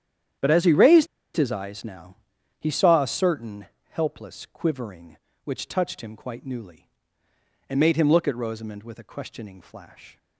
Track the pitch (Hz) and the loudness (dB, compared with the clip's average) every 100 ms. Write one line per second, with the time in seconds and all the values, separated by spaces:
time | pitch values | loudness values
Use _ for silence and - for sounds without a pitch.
0 | _ _ _ _ 139 165 170 156 254 339 | _ _ _ _ 2 4 4 6 8 8
1 | 269 _ _ - 127 107 101 101 107 92 | 4 _ _ -2 -2 -2 -8 -10 -12 -14
2 | 90 - _ _ _ _ 156 - 180 165 | -18 -20 _ _ _ _ -6 2 4 4
3 | 143 - 185 143 113 104 98 _ _ - | 2 0 0 0 -8 -12 -16 _ _ -4
4 | 156 - 101 - - _ 170 131 113 87 | -4 -6 -16 -16 -20 _ -4 -2 -8 -10
5 | 85 - _ _ - 131 - - 175 - | -18 -20 _ _ -10 -8 -4 -4 -4 -6
6 | 107 110 127 120 139 123 98 82 _ _ | -14 -12 -12 -12 -10 -10 -10 -18 _ _
7 | _ _ _ _ _ _ _ 135 160 160 | _ _ _ _ _ _ _ 2 2 4
8 | 151 165 160 120 117 110 110 104 110 110 | 4 4 2 -4 -6 -6 -10 -12 -14 -16
9 | 110 - 131 - 107 95 - 101 87 - | -14 -12 -12 -12 -14 -14 -18 -20 -20 -20
10 | - _ _ | -20 _ _